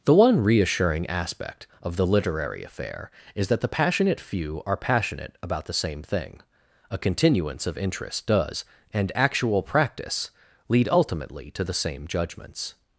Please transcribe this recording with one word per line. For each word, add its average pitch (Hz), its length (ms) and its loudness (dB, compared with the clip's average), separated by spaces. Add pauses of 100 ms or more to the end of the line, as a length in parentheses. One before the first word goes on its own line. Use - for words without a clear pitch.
The 147 100 8
one 214 280 8
reassuring 92 640 4
aspect - 600 -6 (160)
of 85 120 -4
the 92 120 2
literary 78 560 0
affair - 480 -10 (240)
is 98 140 0
that 113 120 2
the 120 60 0
passionate 180 520 0
few 78 460 -6
are 98 120 0
passionate - 680 -2
about 85 220 -4
the - 80 -8
same 76 280 -4
thing. - 400 -6 (480)
A 98 80 -6
continuance 90 720 0
of 80 100 -4
interest - 500 -6
does, - 380 0 (300)
and 98 200 0
actual 113 480 0
practice, - 680 -4 (400)
lead 120 180 4
ultimately 76 640 0
to 95 120 -4
the 87 100 -4
same 71 340 -4
judgments. - 680 -6 (240)